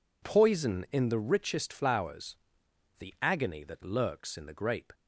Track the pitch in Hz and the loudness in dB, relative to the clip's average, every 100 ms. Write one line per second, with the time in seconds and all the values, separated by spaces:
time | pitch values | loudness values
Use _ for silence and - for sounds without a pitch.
0 | _ _ - 202 220 190 135 92 90 139 | _ _ 2 6 8 6 0 -2 -2 0
1 | 120 113 107 196 - 156 - - 139 117 | 2 0 0 0 0 -4 -6 -2 0 2
2 | 82 71 - - _ _ _ _ _ _ | -2 -8 -14 -16 _ _ _ _ _ _
3 | 95 - 147 180 113 78 73 82 92 113 | -16 -2 -2 0 -2 -4 -12 -12 -4 0
4 | 107 76 - - 76 76 107 107 _ - | -2 -4 -12 -12 -12 -6 -4 -4 _ -20